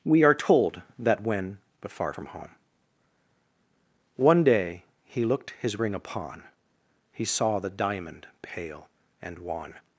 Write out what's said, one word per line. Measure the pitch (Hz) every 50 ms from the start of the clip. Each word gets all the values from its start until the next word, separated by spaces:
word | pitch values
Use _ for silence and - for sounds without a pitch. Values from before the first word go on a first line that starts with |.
| _
We | 160 156 165 156
are | 147 147
told | - - - 185 139 104 82 - 95 - _ _
that | - 117 117 107 95
when | 104 113 107 98 95 92 101 98 _ _ _ _
but | - 98
far | - - 87 76
from | 71 - 71
home: | 71 - 80 73 - - _ _ _ _ _ _ _ _ _ _ _ _ _ _ _ _ _ _ _ _ _ _ _ _ _ _ _ _ _ _ _ _
One | - 127 147 170 175 160
day | 135 117 104 90 87 87 90 _ _ _ _ _
he | _ - 131
looked | 117 113 127 - - - - -
his | - 117 101 104
ring | 113 107 98
upon | 90 _ - - 104 82 67 - - - - _ _ _ _ _ _ _ _ _ _ _ _
He | _ - 113
saw | - - - 120 110 107 98
the | 92 95
diamond | 95 101 104 98 101 95 85 80 76 78 - - _ _
pale | - - - - 85 80 76 76 - _ _ _ _ _ _ _
and | - 90 87 85
wan. | 87 87 82 80 78 - - - _ _ _